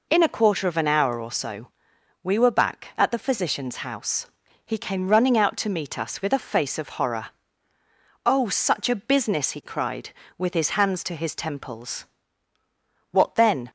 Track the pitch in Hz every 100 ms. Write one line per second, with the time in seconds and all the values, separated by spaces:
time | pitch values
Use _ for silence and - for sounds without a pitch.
0 | _ 349 339 - 220 196 190 165 156 151
1 | 135 120 117 120 120 104 - _ _ _
2 | _ _ 180 208 240 196 104 - - -
3 | 202 226 - 247 165 - 131 - 135 107
4 | - - - _ _ _ _ 220 - 190
5 | 185 214 262 233 208 - 208 180 147 -
6 | 117 - 196 262 - 190 143 - 151 -
7 | 131 113 110 _ _ _ _ _ _ _
8 | _ _ - 269 226 - 254 - - 226
9 | - 277 220 165 143 147 - 156 123 113
10 | - - - _ 180 170 156 - 196 185
11 | - 165 160 - 160 143 - 113 123 -
12 | - _ _ _ _ _ _ _ _ _
13 | _ 190 - - 226 147 123